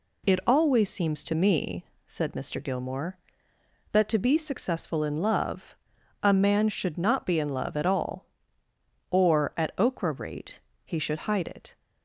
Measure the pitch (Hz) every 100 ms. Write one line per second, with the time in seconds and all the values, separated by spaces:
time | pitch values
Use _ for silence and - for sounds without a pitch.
0 | _ _ - 185 - 269 320 247 202 -
1 | 160 151 - 160 196 180 - - - _
2 | _ - 156 135 135 139 135 127 127 131
3 | 165 - _ _ _ _ _ _ _ 214
4 | - 208 233 302 - - - 165 - 156
5 | 151 147 202 190 78 180 - - _ _
6 | _ _ 202 190 202 202 214 - 180 160
7 | 190 247 - 165 147 131 - 147 175 190
8 | - - _ _ _ _ _ _ _ _
9 | _ 185 180 151 147 - 160 - 233 254
10 | 175 135 87 80 - - _ _ _ 160
11 | - 156 - 208 165 - - _ _ _